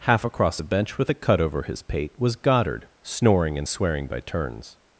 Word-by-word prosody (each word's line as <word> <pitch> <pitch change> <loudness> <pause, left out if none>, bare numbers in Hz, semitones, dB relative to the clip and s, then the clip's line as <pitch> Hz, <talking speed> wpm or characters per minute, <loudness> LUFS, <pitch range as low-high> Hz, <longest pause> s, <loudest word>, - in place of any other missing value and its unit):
Half 120 -2 +4
across 120 - 0
a - - -5
bench 100 +7 -1
with 135 +3 +1
a 150 - +2
cut 110 - +3
over 80 -3 -1
his - - -7
pate 75 +1 -6
was 120 -1 +1
Goddard, 125 -4 +2
snoring 90 -10 +3
and 75 - -5
swearing 75 -8 -1
by - - -6
turns. - - -7
100 Hz, 205 wpm, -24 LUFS, 80-120 Hz, -, Half